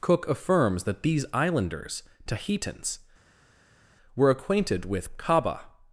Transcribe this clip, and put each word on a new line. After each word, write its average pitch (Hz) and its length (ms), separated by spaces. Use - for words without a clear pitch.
Cook 175 260
affirms 123 580
that 101 180
these 151 280
islanders, 117 720
Tahitans, - 760
were 135 140
acquainted 131 540
with 92 320
"Kaba." 139 460